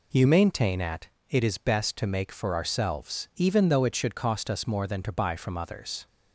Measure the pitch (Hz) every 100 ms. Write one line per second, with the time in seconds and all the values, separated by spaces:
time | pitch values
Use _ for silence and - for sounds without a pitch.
0 | _ 131 131 170 202 - 104 92 87 82
1 | - _ _ 131 113 98 - 107 107 -
2 | 107 95 98 - 104 85 85 - 101 73
3 | - - - - 185 208 185 139 127 -
4 | 117 - 117 107 - 101 - 104 98 98
5 | 107 92 95 82 - 87 85 - - -
6 | - _ _